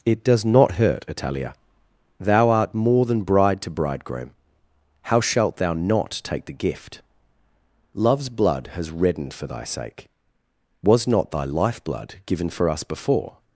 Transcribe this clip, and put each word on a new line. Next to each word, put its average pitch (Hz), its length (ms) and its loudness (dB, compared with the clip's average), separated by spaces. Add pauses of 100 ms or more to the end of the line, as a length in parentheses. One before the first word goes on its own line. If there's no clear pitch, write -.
It 113 180 0
does 120 200 4
not 117 300 6
hurt, 92 340 0
Italia. 67 460 -8 (640)
Thou 104 300 4
art 110 240 0
more 120 320 2
Than 117 180 -2
bride 98 400 2
to - 60 -10
bridegroom; 67 600 -6 (720)
how 117 180 2
shalt 110 360 0
thou 87 160 0
not 92 500 -2
take - 220 -6
The 76 80 -14
gift - 480 -6 (920)
love's 127 360 0
blood 92 440 0
has 82 160 -8
reddened 80 440 -2
for - 140 -10
thy 60 160 -10
sake? - 440 -12 (760)
Was 117 240 6
not 113 240 0
thy 76 120 -4
lifeblood 71 720 -4 (100)
given 87 240 -2
for 85 200 0
us 76 140 -4
before? - 540 -4 (180)